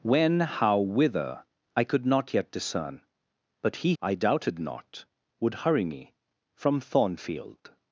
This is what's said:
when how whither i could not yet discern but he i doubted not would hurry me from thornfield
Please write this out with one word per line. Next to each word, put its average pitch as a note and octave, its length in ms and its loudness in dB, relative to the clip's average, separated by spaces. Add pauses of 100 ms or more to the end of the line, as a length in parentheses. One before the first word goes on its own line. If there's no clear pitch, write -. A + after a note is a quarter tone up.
when D#3+ 360 4
how A2 400 2
whither G2 640 0 (320)
i A#2+ 80 2
could B2+ 240 0
not C3+ 260 0
yet - 200 0
discern D2+ 480 -6 (600)
but - 160 -2
he F3 240 0
i G2 140 -2
doubted G#2 460 0
not - 460 -10 (340)
would A2+ 140 0 (120)
hurry D3 180 2
me C#2 300 -8 (400)
from C#3+ 260 0
thornfield F2 920 -2 (200)